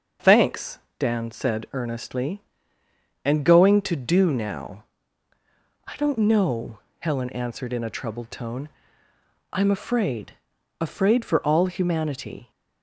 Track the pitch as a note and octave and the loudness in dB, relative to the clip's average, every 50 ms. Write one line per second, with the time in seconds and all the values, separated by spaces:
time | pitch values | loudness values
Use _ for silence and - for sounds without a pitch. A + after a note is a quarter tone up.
0 | _ _ _ _ - F#3 G3+ A#3 F3 - - - - - - _ _ _ _ _ | _ _ _ _ 6 6 6 6 6 2 -2 -10 -14 -14 -16 _ _ _ _ _
1 | C#3 A#2+ A#2+ A#2 A#2 A#2 - - - B2 A2 A2 - _ - C3 B2 A#2 A#2 A#2 | -2 -2 -2 -2 -4 -8 -8 -4 -2 -2 -2 -2 -6 _ -6 -6 -4 -4 -6 -8
2 | - - - B2+ B2+ D3 G3 G#3 _ _ _ _ _ _ _ _ _ _ _ _ | -10 -8 -6 -4 -4 -4 -6 -8 _ _ _ _ _ _ _ _ _ _ _ _
3 | _ _ _ _ _ C#3 D3+ D3+ C3+ D3+ E3+ F3 F#3 G3 G3+ G#3 G3 - F3 C#3 | _ _ _ _ _ 0 0 2 4 6 8 8 8 6 4 2 2 -2 -6 -4
4 | B2 A2+ E3+ F#3+ F#3+ E3+ C#3 A#2+ A2 G#2+ F2+ C#2 C2+ - F#2 G2+ - _ _ _ | -2 0 2 2 4 2 0 -2 -2 -4 -6 -8 -10 -12 -14 -16 -18 _ _ _
5 | _ _ _ _ _ _ _ _ _ _ _ _ _ _ _ _ _ - - - | _ _ _ _ _ _ _ _ _ _ _ _ _ _ _ _ _ -18 -6 -4
6 | D4 D4 C#4 A3+ G#3+ G#3 A3 G#3+ F#3+ D#3 A#2+ A2+ A2+ A2+ A2 - _ _ _ _ | -2 -2 0 2 2 4 4 4 2 0 -2 -4 -6 -10 -14 -16 _ _ _ _
7 | - E3+ D3 C3 B2+ B2 - B2 B2 A#2+ A#2 - B2+ A#2 B2 A#2 A#2 A2+ - - | -4 -2 -2 -2 -2 -2 -4 -4 -4 -4 -4 -6 -6 -4 -4 -4 -4 -4 -6 -6
8 | - A#2 G#2+ A#2+ A#2 - - - A#2+ A#2 A#2 B2+ C#3+ D3+ _ _ _ _ _ _ | -6 -6 -6 -6 -10 -10 -10 -8 -6 -6 -6 -6 -8 -10 _ _ _ _ _ _
9 | _ _ _ _ _ _ _ _ _ _ - F#3 G3+ G3 G3+ - - - A#3+ A#3+ | _ _ _ _ _ _ _ _ _ _ -4 0 0 0 0 -2 -2 -4 -2 0
10 | G#3 D3+ B2 A2 - - - _ _ _ _ _ _ _ _ _ E3 D3 - - | 0 -2 -2 -4 -8 -12 -18 _ _ _ _ _ _ _ _ _ -8 -8 -2 0
11 | F#3+ G3+ A3+ B3 A3+ - - - - D3+ D3+ E3 F#3 F#3 - - F3+ F3 E3+ D#3+ | 2 4 4 2 2 0 0 0 2 2 2 2 2 0 0 -2 -2 0 0 0
12 | D#3 D#3 C3+ - - G#2+ - - A#2+ _ _ _ _ _ _ _ | -2 -4 -4 -6 -10 -12 -12 -14 -16 _ _ _ _ _ _ _